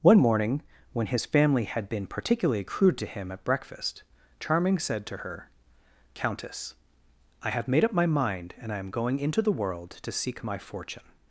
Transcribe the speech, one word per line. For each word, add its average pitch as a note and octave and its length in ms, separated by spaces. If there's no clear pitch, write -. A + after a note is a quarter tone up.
One G3+ 180
morning, A#2 440
when A2+ 140
his B2 200
family C#3+ 380
had G#2 220
been G2+ 200
particularly B2+ 560
crude F#3 340
to A2 80
him F#2+ 260
at F#2 120
breakfast, - 580
Charming F3 400
said G#2+ 260
to G2 120
her: - 340
"Countess, - 580
I A2 80
have A#2 160
made C#3+ 180
up A#3 80
my F3 140
mind, G#2+ 520
and A2 120
I G#2 60
am G2 120
going A#2+ 300
into D3+ 240
the G#3+ 80
world F#2 400
to - 100
seek - 320
my G2+ 140
fortune." - 460